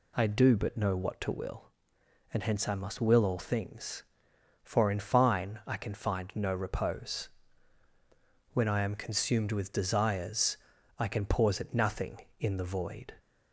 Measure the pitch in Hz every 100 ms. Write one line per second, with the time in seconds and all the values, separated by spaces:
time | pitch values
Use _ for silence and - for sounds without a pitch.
0 | _ - 110 107 131 107 - 113 104 92
1 | 95 - - - - - - _ _ _
2 | _ _ _ 110 110 107 - 98 104 -
3 | 110 117 101 90 - 117 92 - - -
4 | - _ _ _ _ _ - - 104 101
5 | - 123 127 101 95 110 - 107 - 101
6 | 107 92 92 107 101 92 92 - 107 95
7 | - - - - _ _ - _ _ _
8 | _ _ _ _ _ 131 110 104 101 104
9 | - 104 - 117 104 104 95 - 92 110
10 | 107 98 87 104 - - _ _ _ -
11 | 110 110 101 - 110 98 - 117 107 -
12 | 95 - - _ 104 95 90 95 87 -
13 | - - _ _ _